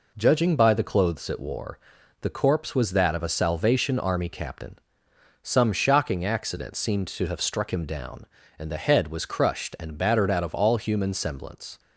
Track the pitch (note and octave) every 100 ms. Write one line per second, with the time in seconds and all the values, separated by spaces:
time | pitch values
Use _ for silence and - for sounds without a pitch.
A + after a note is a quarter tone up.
0 | _ - A#2 D3 F3 C#3+ A2+ G#2+ - G#2
1 | F2 D#2 - - C#2+ A#1+ - - _ _
2 | _ _ G2 - C3+ D#3 - C3 G#2 F#2+
3 | F2 E2 E2 - F2 E2+ G#2+ B2+ - B2+
4 | F#2 F2+ F2 - C#2+ - - - _ _
5 | _ _ _ _ - C3 A#2 F#2+ - C#3+
6 | - F2+ F#2 A2+ - F2 - - - G2+
7 | F2 - F2 E2+ - G#2+ G#2 F2+ D#2 D2+
8 | B1 - - _ - _ D#2 D#2 - C#3+
9 | D2+ D#2+ - - B2 - - - D#2+ D2+
10 | F#2+ A2+ G2 F2+ F2 - G#2+ A#2 A2+ G#2+
11 | G2 F#2+ - C2+ C2+ - - - _